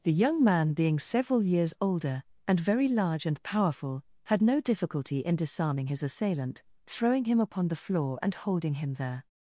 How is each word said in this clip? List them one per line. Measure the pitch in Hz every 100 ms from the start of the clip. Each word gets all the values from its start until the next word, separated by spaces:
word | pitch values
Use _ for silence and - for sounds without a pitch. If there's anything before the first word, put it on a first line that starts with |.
The | 175
young | 156 247 330
man | 240 175 156
being | 151 160 151
several | - 233 262 247
years | 190 175 170 -
older, | 196 175 143 131 - - -
and | 180
very | 170 226 269
large | 233 180 160 165
and | 147
powerful, | - 208 190 - 139 135 - -
had | - 214
no | 220 285
difficulty | - 214 170 151 135 139
in | 170 165
disarming | 160 - 156 139 135
his | 143
assailant, | 143 - 208 156 131 - - - -
throwing | - 233 262
him | 226 233
upon | 214 190 175
the | 160
floor | - 185 139 131
and | 202
holding | - - 180 160 143
him | 147
there. | 135 131 123 - _